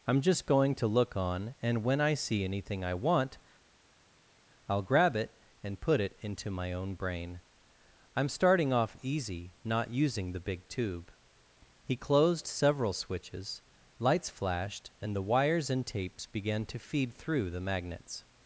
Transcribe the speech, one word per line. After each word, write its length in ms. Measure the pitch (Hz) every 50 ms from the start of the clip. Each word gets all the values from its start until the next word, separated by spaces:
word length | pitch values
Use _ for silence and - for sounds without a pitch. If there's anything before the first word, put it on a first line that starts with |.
| _
I'm 140 | - 131 139
just 260 | 135 185 180 - -
going 260 | - 143 135 139 139 135
to 120 | - 127
look 280 | 110 107 123 123 - -
on, 380 | 98 92 90 90 90 98 113 135 _
and 220 | - 117 117 113 107
when 180 | 123 135 147
I 140 | 147 151 151
see 280 | 135 - - 113 101 98
anything 400 | 92 98 98 95 - 104 95 92
I 120 | 90 90
want, 420 | 90 110 156 175 147 131 135 - - - - - _ _ _ _ _ _ _ _ _ _ _ _ _ _ _ _ _ _ _ _ _ _ -
I'll 140 | 101 101
grab 340 | 98 - 127 151 180 170 123
it 160 | 107 113 - - _ _ _ _ _ -
and 160 | 101 98 -
put 220 | - 160 156 113
it 140 | 101 95 - -
into 300 | - 104 101 - - 104
my 220 | 95 92 90 90 90
own 200 | 92 95 98 95
brain. 440 | 90 95 92 90 85 87 87 87 87 _ _ _ _ _ _ _ _ _ _ _ _ _ _ _
I'm 140 | 131 139 143
starting 460 | - - 190 180 190 180 156 135 131
off 220 | 120 113 107 - -
easy, 520 | - 131 143 156 127 104 92 85 85 90 - _ -
not 280 | 110 113 113 113 107
using 400 | 117 131 151 143 117 107 92 90
the 80 | 87 92
big 280 | 85 104 92 87 - _
tube." 420 | - - 120 101 90 87 87 - - _ _ _ _ _ _ _ _ _ - _ _ _
He 140 | _ - 127
closed 500 | - - - 143 143 151 175 175 160 -
several 460 | - - - 147 143 147 143 123 101
switches, 720 | 90 - - - 95 87 - - - 98 98 - - - _ _ _ _ - - _ -
lights 300 | 113 127 156 180 - -
flashed, 600 | - - - 92 90 87 92 101 - - - - _ _
and 160 | - 107 101
the 60 | 101
wires 480 | 95 98 117 131 139 151 165 170 143 127
and 160 | 131 131 127
tapes 400 | - - 104 92 92 - - -
began 400 | - - 107 98 107 107 107 107
to 120 | - - 120
feed 380 | - - - 147 131 120 117
through 340 | - - - 160 143 101 87
the 120 | 85 90
magnets. 640 | 92 95 98 92 87 87 85 - - - - - - _ _ _ _